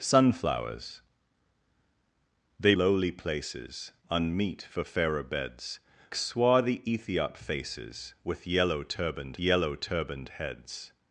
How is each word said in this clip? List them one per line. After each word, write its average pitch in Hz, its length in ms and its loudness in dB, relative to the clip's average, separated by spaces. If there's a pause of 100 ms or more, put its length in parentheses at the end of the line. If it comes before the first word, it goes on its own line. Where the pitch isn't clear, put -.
Sunflowers 71 1000 2 (1600)
They 101 180 6
lowly 92 340 4
places 71 800 -8 (180)
Unmeet 85 520 0
for - 240 -6
fairer 78 380 0
beds 65 580 -8 (320)
Swarthy 123 720 2
Ethiop 101 500 -2
faces - 760 -8 (100)
With 85 220 -6
yellow 87 380 2
turbaned 71 540 -6
yellow 90 380 2
turbaned 73 540 -6
heads. - 600 -12 (200)